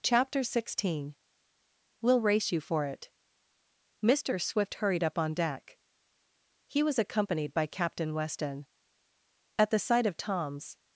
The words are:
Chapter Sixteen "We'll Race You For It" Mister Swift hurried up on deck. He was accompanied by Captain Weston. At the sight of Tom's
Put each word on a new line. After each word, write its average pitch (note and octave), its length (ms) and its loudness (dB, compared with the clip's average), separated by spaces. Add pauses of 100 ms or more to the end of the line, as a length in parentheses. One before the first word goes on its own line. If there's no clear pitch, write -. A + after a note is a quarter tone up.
Chapter C4 380 2
Sixteen D#3+ 720 -2 (840)
"We'll B3 200 4
Race G#3+ 300 2
You E3+ 80 0
For D3+ 280 0
It" - 240 -10 (880)
Mister A3 380 2
Swift - 360 -2
hurried F#3 280 0
up D#3+ 160 0
on D#3 160 0
deck. D#3 420 -4 (880)
He - 160 -2
was D4+ 160 0
accompanied F#3 560 -2
by D#3 140 0
Captain D#3+ 480 -4
Weston. D3 500 -6 (920)
At G#3+ 100 4
the A3 80 2
sight A#3+ 300 2
of F3+ 100 -2
Tom's D3+ 600 -6 (180)